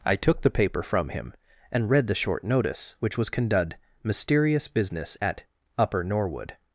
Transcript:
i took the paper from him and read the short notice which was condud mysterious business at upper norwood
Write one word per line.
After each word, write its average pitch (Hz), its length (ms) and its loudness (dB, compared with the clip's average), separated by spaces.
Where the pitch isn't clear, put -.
i 101 120 2
took - 260 2
the 139 80 6
paper 98 320 2
from 82 280 -2
him 62 240 -8
and 117 180 0
read 135 180 4
the 98 80 0
short - 280 -2
notice 113 580 -2
which 110 180 -2
was 113 100 0
condud 101 440 0
mysterious 147 640 2
business 87 540 -2
at 95 220 -4
upper 104 260 0
norwood 92 520 -4